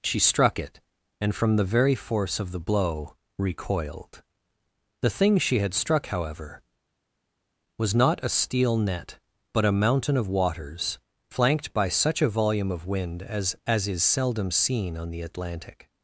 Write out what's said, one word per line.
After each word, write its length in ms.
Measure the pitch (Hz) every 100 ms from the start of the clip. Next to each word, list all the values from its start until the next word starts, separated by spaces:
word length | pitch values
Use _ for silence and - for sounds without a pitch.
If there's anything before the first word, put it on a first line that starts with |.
She 160 | - 107
struck 400 | - - 131 -
it 200 | 76 - _ _ _ _
and 160 | 104
from 200 | - 113
the 80 | 107
very 300 | 95 117 135
force 460 | 135 - 110 95 -
of 120 | 92
the 80 | 90
blow, 560 | 82 104 90 78 76 _ _ -
recoiled. 880 | 95 90 - 92 76 78 - - _ _ _ _ _ _ _ _
The 80 | 117
thing 260 | - 202 202
she 220 | - 117
had 160 | 101
struck, 320 | - - 156 -
however, 560 | 92 80 78 78 - _ _ _ _ _ _ _ _ _ _ _ -
was 160 | 110
not 280 | 117 131 175
a 60 | 127
steel 480 | - - 127 123 113
net 420 | 101 87 - - _ _ _
but 120 | 113
a 60 | 104
mountain 460 | 101 107 135 - 139
of 120 | 101
waters 720 | 95 92 80 73 80 - - _ _ _
flanked 420 | - 123 147 -
by 160 | 110 95
such 320 | - 156 160
a 80 | 135
volume 420 | 104 107 107 98
of 160 | 85 87
wind 360 | 98 87 85
as 320 | 107 107 95 - -
as 200 | 110 98
is 160 | 90
seldom 480 | - - 127 110 95
seen 460 | - - 123 92 82
on 140 | 85
the 120 | 85
Atlantic. 640 | 85 - 87 85 - - - _